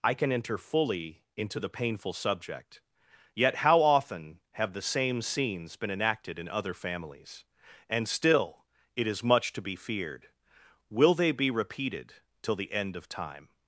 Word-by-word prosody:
"I - - +4
can 135 +2 0
enter 120 -3 -1
fully 85 - -2
into 105 -2 -4
the - - -5
painful 115 -5 -4
subject; - - -5 0.5
yet - - +4
how 165 0 +7
often 130 - +3
have 110 -3 -2
the 100 - -7
same 130 -2 0
scenes 105 - -2
been 105 - -5
enacted 110 -1 -1
in 85 +1 -8
other 95 -2 -4
families, 85 -6 -9 0.4
and 115 -1 0
still, 160 +6 +3 0.3
it 120 -2 0
is 105 +1 -2
much 120 0 +4
to - - -6
be 95 -2 -6
feared, 105 0 -6 0.6
will 150 +11 +7
they 170 -2 +3
be 135 -2 +2
repeated 130 +3 -4 0.3
till 110 - -1
the 100 - -6
end 100 -3 -2
of 85 - -12
time. - - -9
110 Hz, 160 wpm, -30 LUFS, 95-130 Hz, 0.6 s, how